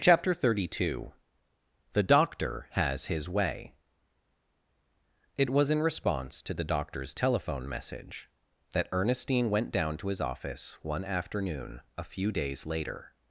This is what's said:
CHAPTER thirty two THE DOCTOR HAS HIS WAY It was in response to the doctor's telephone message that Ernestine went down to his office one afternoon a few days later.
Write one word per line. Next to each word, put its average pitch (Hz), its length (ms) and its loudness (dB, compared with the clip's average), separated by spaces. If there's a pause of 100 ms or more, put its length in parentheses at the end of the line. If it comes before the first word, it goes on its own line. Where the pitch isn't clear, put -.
CHAPTER 175 320 6
thirty 101 540 2
two 60 260 -4 (800)
THE 104 80 4
DOCTOR 95 720 2
HAS 69 340 0
HIS 80 240 -2
WAY 87 460 -2 (1600)
It 135 140 2
was 139 180 4
in 151 140 2
response 78 580 0
to - 140 -2
the 85 80 -2
doctor's 73 500 -2
telephone 78 560 0
message - 580 -8 (440)
that 90 200 -2
Ernestine 120 600 2
went 104 180 2
down 80 280 0
to 98 100 -4
his 98 120 0
office 67 640 -4
one 78 240 -2
afternoon 87 760 -4 (180)
a 85 40 -6
few 95 280 -2
days 69 340 -2
later. 78 480 -4 (160)